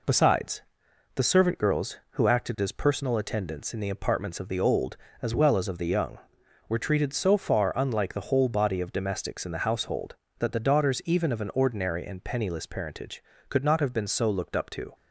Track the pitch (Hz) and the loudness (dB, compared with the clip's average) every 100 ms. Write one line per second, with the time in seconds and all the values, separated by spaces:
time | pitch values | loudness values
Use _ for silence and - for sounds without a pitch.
0 | - 123 151 - - - _ _ _ _ | 0 4 4 4 -2 -10 _ _ _ _
1 | _ - - 185 175 - 104 78 92 - | _ -4 4 4 4 2 0 2 -2 -8
2 | _ - 110 120 - 107 98 - 143 143 | _ 0 2 2 0 -2 -2 2 0 0
3 | 135 117 104 107 87 76 - 110 101 98 | -2 -2 -2 -4 -4 -6 -8 -4 -4 -2
4 | - 110 98 - 98 92 107 104 65 - | 0 0 -2 -6 -4 0 2 2 0 -6
5 | - - 120 113 151 104 92 87 85 101 | -20 -8 -4 2 4 4 0 -2 0 0
6 | 71 55 - _ _ _ _ 113 - 151 | 0 -6 -20 _ _ _ _ -4 0 0
7 | 143 - 185 202 - 117 95 - 139 110 | 0 0 2 2 4 2 2 0 0 0
8 | 98 - - 135 131 110 104 95 87 98 | -2 -4 0 2 2 2 2 0 -2 -2
9 | 98 95 - - 87 82 - 117 - 69 | -2 -4 -6 -8 -6 -4 -2 -2 -2 -4
10 | 50 - _ _ 120 117 120 147 143 131 | -6 -14 _ _ -2 0 2 4 2 0
11 | - 170 160 113 101 131 131 113 92 85 | 0 0 2 -2 -2 2 0 2 -2 -2
12 | - 95 - 123 104 82 - - 80 - | -4 -8 -4 -2 -2 -4 -6 -6 -6 -8
13 | - - _ - _ - 143 156 139 120 | -12 -12 _ -20 _ -2 0 0 0 -2
14 | 104 - 113 98 87 92 - - 64 - | -2 0 0 0 -2 -4 -4 -8 -10 -12
15 | _ | _